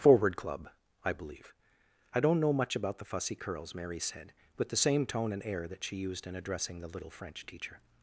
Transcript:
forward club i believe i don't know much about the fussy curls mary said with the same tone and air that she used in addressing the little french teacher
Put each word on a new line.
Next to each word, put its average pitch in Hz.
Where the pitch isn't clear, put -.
forward 104
club 73
i 90
believe 78
i -
don't 160
know 151
much 135
about 104
the -
fussy -
curls 85
mary 87
said -
with -
the 110
same 143
tone 113
and 98
air 90
that 90
she -
used 95
in 92
addressing 90
the 85
little 82
french -
teacher -